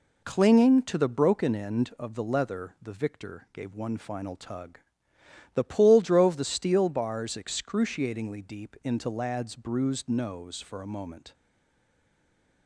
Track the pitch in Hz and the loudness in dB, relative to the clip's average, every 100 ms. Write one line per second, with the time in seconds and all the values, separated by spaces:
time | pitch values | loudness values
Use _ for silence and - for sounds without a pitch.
0 | _ _ - - 202 226 247 262 - 165 | _ _ -8 2 6 8 8 6 2 -2
1 | 135 120 151 208 156 107 101 110 123 - | 0 2 2 2 0 -2 -2 -2 -2 -4
2 | 117 110 110 135 123 92 92 _ 110 101 | -10 -8 -2 -2 -2 -6 -10 _ -16 -6
3 | 147 _ 98 87 _ - 98 101 110 110 | -6 _ -16 -16 _ -14 -14 -8 -6 -6
4 | - 101 95 90 - 92 87 - _ _ | -8 -10 -10 -12 -12 -14 -14 -20 _ _
5 | _ _ _ - _ - 127 - 208 226 | _ _ _ -20 _ -4 -2 6 8 8
6 | 175 175 185 151 139 - 185 185 185 135 | 8 4 4 2 -6 -4 0 2 2 -2
7 | 113 110 113 110 - - - 208 226 - | -4 -4 -6 -10 -8 -10 -4 -2 -2 -2
8 | 127 113 110 104 95 104 107 - 135 120 | -4 -4 -6 -10 -12 -14 -14 -10 -4 -2
9 | 123 110 123 123 117 - 117 123 135 131 | -4 -4 -4 -4 -8 -10 -6 -2 -2 -4
10 | - 120 117 90 87 - - 98 98 104 | -4 -4 -4 -8 -12 -14 -12 -12 -10 -10
11 | 92 80 - _ _ _ _ _ _ _ | -10 -14 -20 _ _ _ _ _ _ _
12 | _ _ _ _ _ _ | _ _ _ _ _ _